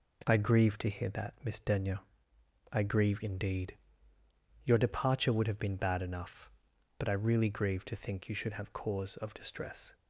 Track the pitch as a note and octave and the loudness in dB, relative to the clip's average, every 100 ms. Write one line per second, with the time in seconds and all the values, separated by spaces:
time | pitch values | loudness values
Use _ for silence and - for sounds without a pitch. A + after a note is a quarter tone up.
0 | _ _ - A2 G#2 A2+ A2 G#2 A2 - | _ _ 2 2 6 6 6 4 -4 -2
1 | G#2+ G#2 G#2 - A#2+ - - G2+ F#2+ F#2+ | -4 -4 -8 -6 -6 -4 0 0 0 -4
2 | - _ _ _ _ _ _ A2+ G2+ A2 | -8 _ _ _ _ _ _ -2 0 2
3 | G#2 G2+ G#2+ F#2 G2 F#2 F#2 - _ _ | 2 2 -4 -2 -2 -2 -4 -10 _ _
4 | - _ _ _ _ - - A#2 A#2 - | -20 _ _ _ _ -8 2 4 4 2
5 | C3 C3 - A2 A2+ G#2 G2+ F#2+ F#2+ F2+ | 0 2 2 2 0 0 -4 -2 0 0
6 | F2+ F2+ F2 - - - _ _ _ _ | -2 -6 -8 -14 -20 -20 _ _ _ _
7 | - G2+ A2+ A#2 A2 G#2 G2+ F#2+ - - | -2 0 2 4 2 2 0 0 -4 -8
8 | - F#2+ - G#2 A2 G#2 G#2 - A2 G2 | -6 -6 -6 -6 -6 -6 -8 -6 -4 -2
9 | G2 - A2 - - - - - - - | -4 -8 -10 -10 -12 -10 -10 -10 -14 -16